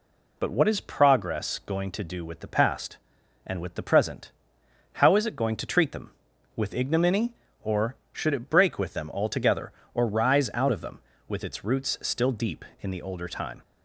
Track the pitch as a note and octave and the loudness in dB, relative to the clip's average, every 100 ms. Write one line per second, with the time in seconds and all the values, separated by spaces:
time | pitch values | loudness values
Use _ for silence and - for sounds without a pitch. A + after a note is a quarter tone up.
0 | _ _ _ _ F#2 G2 F3+ G3+ - - | _ _ _ _ -2 2 2 2 -8 4
1 | C#3+ C3 F#2 D#2 - - - G2 G2 - | 6 6 2 -4 -4 -10 -4 -4 -2 -6
2 | E2+ F2+ E2 E2 - C#3 B2+ D2 - - | -6 -6 -6 -10 -4 2 2 2 -10 -16
3 | _ _ _ _ - F#2+ F2 - - D#3 | _ _ _ _ -8 -6 -6 -8 4 4
4 | F2+ C2 - _ _ _ _ _ _ - | 4 -8 -16 _ _ _ _ _ _ 4
5 | D3+ G3+ A3 C#3 A2+ A2 - - D#3+ - | 6 6 0 -2 -2 -2 0 2 2 -2
6 | - _ _ _ _ - G2+ F2+ C3 D#3+ | -12 _ _ _ _ -4 -4 -2 0 2
7 | F3 G3 A#3 - _ _ A2 G#2 A2+ - | 2 2 -2 -6 _ _ -2 0 0 -4
8 | _ - D#3+ C3+ B2+ E3 F#3+ - F2+ E2+ | _ -4 -2 -2 2 2 2 0 -4 -4
9 | D#2 F#2+ G#2+ C3 A#2+ F#2+ - - _ - | -6 -4 -2 2 2 2 -4 -16 _ -2
10 | A#2 G#2+ A#2+ C#3+ C3 - C3+ F#2+ - - | 0 2 2 2 2 0 0 0 -6 -12
11 | _ _ _ G2+ F#2 - G2+ C3+ C3+ - | _ _ _ -4 -4 -6 -2 -2 -2 -6
12 | - - B2+ A2+ A2+ D#2 - - G2 F#2 | -8 -2 -2 0 -4 -4 -12 -8 -6 -6
13 | F#2+ F2+ F2 - D2 A#1 _ _ | -6 -6 -6 -6 -8 -10 _ _